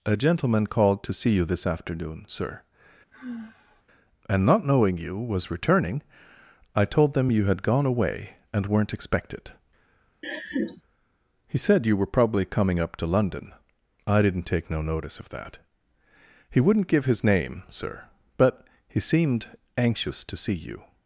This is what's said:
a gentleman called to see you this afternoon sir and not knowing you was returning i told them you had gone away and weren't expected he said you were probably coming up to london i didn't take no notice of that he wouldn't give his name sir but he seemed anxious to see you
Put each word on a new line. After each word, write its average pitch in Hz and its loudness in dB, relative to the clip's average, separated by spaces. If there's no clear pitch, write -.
a 104 2
gentleman 123 2
called 101 2
to - -4
see - 2
you 92 4
this 87 -2
afternoon 82 -6
sir - -8
and 95 2
not 175 2
knowing 110 2
you 85 -8
was 107 -4
returning 147 0
i 104 4
told 151 2
them 131 2
you 107 2
had 98 0
gone 131 2
away 101 -2
and 101 0
weren't 104 2
expected - -6
he - -4
said 175 2
you 104 4
were 98 -2
probably 110 2
coming 95 0
up 82 -4
to 85 -6
london 90 -2
i 104 4
didn't 92 0
take - -4
no 80 -2
notice 78 -4
of - -18
that - -14
he 127 4
wouldn't 202 4
give 147 2
his 127 0
name 87 2
sir - -12
but 127 2
he - -2
seemed 147 0
anxious 117 -2
to - -8
see - -2
you 60 -10